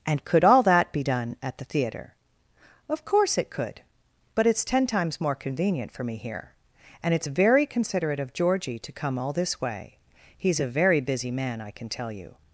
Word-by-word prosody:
"And 150 -3 -1
could 165 -1 +4
all 250 +7 +9
that 180 -4 +5
be 145 - -2
done 125 -3 -2
at 130 -1 -6
the 135 - -10
theatre?" 130 -5 -4 0.7
"Of 310 +3 -4
course 410 -2 +3
it - - -1
could. - - -7 0.5
But 225 +1 +3
it's 225 -1 +3
ten 260 0 +2
times 180 -9 -1
more 145 -4 -1
convenient 160 +8 -3
for 125 - -9
me 115 -2 -5
here. 110 - -10 0.5
And 170 0 +1
it's 165 -2 -1
very 220 - +5
considerate 185 - -2
of 135 -1 -6
Georgie 175 -9 -1
to - - -12
come 135 -3 -4
all 130 +3 -4
this 175 +2 -2
way - - -7 0.5
he's 175 -4 +2
a 140 - 0
very 155 +5 +3
busy 125 -2 -3
man, 125 -2 -4
I 105 -1 -11
can 115 +2 -12
tell 115 0 -6
you." 95 -5 -13
150 Hz, 200 wpm, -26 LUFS, 130-190 Hz, 0.7 s, all